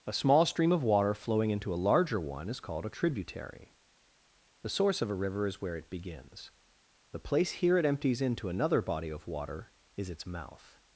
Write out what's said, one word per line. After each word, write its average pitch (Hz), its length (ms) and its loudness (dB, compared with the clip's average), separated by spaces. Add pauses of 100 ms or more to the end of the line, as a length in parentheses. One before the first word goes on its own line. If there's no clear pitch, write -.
A 107 60 -6
small 147 340 4
stream 170 240 2
of 175 100 2
water 104 320 4
flowing 110 380 0
into 104 200 -2
a 87 40 0
larger 117 440 2
one 73 300 -4
is 127 100 -6
called 82 280 -6
a - 20 -4
tributary. - 840 -6 (880)
The 110 60 -4
source 196 320 2
of 104 100 0
a 101 40 0
river 98 300 0
is 98 160 -4
where 87 140 -4
it 78 160 -10
begins. 85 580 -10 (640)
The - 80 -10
place 170 320 0
here 180 260 4
it 165 80 2
empties 143 340 2
into 123 300 0
another 123 320 2
body 82 280 -2
of 78 180 -8
water 76 440 -6 (240)
is 92 140 -4
its 85 160 -10
mouth. - 560 -12 (140)